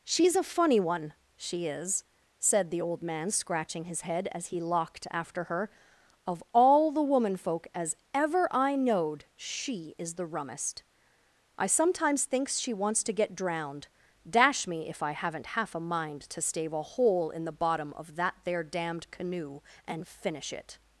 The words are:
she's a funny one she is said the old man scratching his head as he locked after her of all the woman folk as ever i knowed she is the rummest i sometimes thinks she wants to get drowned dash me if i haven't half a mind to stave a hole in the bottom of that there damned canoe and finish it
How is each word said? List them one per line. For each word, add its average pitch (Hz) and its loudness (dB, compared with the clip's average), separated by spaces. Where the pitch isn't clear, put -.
she's 339 4
a 381 4
funny 311 4
one 165 -2
she 175 -6
is 151 -4
said 196 2
the 170 -2
old 170 -4
man 165 -4
scratching 165 -4
his 170 -8
head 175 -4
as 170 -8
he 180 -6
locked 170 -2
after 170 -6
her 175 -4
of 175 -6
all 285 8
the 302 2
woman 240 2
folk 170 -4
as 170 -4
ever 311 2
i 269 2
knowed 180 2
she - -8
is 170 -6
the 180 -4
rummest 147 -6
i 190 0
sometimes 311 4
thinks 262 0
she 247 -2
wants 208 0
to 220 -2
get 196 0
drowned 160 -4
dash 240 6
me 165 -4
if 165 -6
i 147 0
haven't 156 -6
half 226 -2
a 170 -2
mind 160 -4
to - -8
stave 160 -2
a 156 -4
hole 180 2
in 165 -6
the 165 -4
bottom 151 -2
of 156 -14
that 175 0
there 175 -2
damned 170 -6
canoe 175 -8
and 160 -8
finish - -8
it - -12